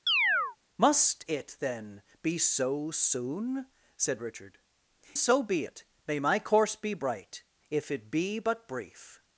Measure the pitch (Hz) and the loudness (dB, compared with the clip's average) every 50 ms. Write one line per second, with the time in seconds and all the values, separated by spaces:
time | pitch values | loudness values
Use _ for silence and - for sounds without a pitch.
0 | _ - - - - 640 659 659 605 508 480 _ _ _ _ - 214 285 294 - | _ 2 2 4 4 4 2 2 0 -2 -6 _ _ _ _ 2 4 4 6 4
1 | - - - - - - 160 139 - - - _ 147 131 123 113 107 104 101 101 | 2 2 0 -2 -4 -4 -4 -4 -4 -10 -10 _ -4 -4 -4 -4 -8 -12 -16 -18
2 | _ _ - _ - 156 170 160 - - - - 131 131 139 147 151 160 156 - | _ _ -20 _ -4 -2 0 0 0 0 2 0 0 0 0 -2 -4 -4 -2 -2
3 | - - - 127 123 127 147 196 226 247 262 269 262 _ _ _ _ _ _ - | 0 0 0 -2 -2 -4 -4 -4 -4 -4 -4 -6 -6 _ _ _ _ _ _ -4
4 | - 151 131 110 120 113 104 - 101 98 - - _ _ _ _ _ _ _ _ | -2 -2 -2 -2 -4 -10 -10 -10 -18 -18 -20 -20 _ _ _ _ _ _ _ _
5 | - - - - - - 254 285 247 202 190 160 117 - _ - - _ _ _ | -20 -4 0 0 4 4 4 4 4 0 0 0 0 -4 _ -18 -20 _ _ _
6 | _ - 151 143 139 147 185 214 - - 214 214 220 208 - - - 214 208 156 | _ -2 -2 2 2 2 2 2 2 4 6 6 6 4 0 -4 -4 -4 -4 -2
7 | 135 131 117 101 - _ - - _ _ _ _ _ _ 151 151 143 - 147 123 | -2 -2 -2 -4 -8 _ -18 -18 _ _ _ _ _ _ -4 -2 -2 -2 -6 -6
8 | 107 107 131 160 180 196 208 220 - 226 226 226 - - 131 123 101 82 - - | -4 -2 -2 0 0 0 -4 -2 -2 -2 -2 -2 -6 -8 -8 -8 -8 -10 -16 -18
9 | - - - - _ _ _ | -18 -18 -20 -20 _ _ _